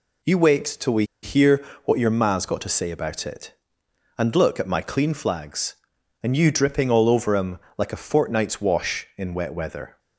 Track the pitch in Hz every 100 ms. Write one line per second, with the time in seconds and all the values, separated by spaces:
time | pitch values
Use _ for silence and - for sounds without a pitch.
0 | _ _ - 180 165 147 - - - 110
1 | 107 _ - 143 143 139 - - - -
2 | 113 113 107 95 - 82 - - 87 82
3 | 78 80 - - - _ _ _ _ _
4 | _ - 117 139 85 - 95 85 - -
5 | 151 147 110 85 76 - - - _ _
6 | _ _ 117 135 165 147 139 143 131 117
7 | 113 120 110 101 95 90 _ - 101 104
8 | - 151 120 113 107 - 101 85 - -
9 | - - 92 87 82 82 80 76 64 _
10 | _